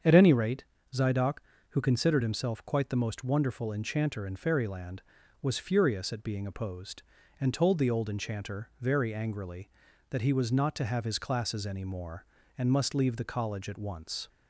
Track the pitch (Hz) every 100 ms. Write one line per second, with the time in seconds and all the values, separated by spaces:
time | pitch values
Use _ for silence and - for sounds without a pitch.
0 | 165 165 196 127 110 135 - _ _ 127
1 | 131 127 127 - _ _ _ 139 131 123
2 | 165 151 113 107 123 110 - 143 135 123
3 | 117 - 127 147 135 - 113 104 110 151
4 | 151 - 95 95 160 156 110 92 87 95
5 | _ _ _ _ 139 - - 190 170 95
6 | - 110 113 101 101 - 107 90 95 -
7 | _ _ _ _ 135 - 175 180 127 117
8 | 107 101 - 104 101 101 113 _ 120 143
9 | 117 107 110 104 92 87 98 _ _ _
10 | _ 127 120 131 117 131 147 - 107 120
11 | 113 104 - 123 110 110 101 95 95 92
12 | 85 85 _ _ _ - 123 139 135 143
13 | 131 117 117 123 113 101 101 101 104 82
14 | 80 - - _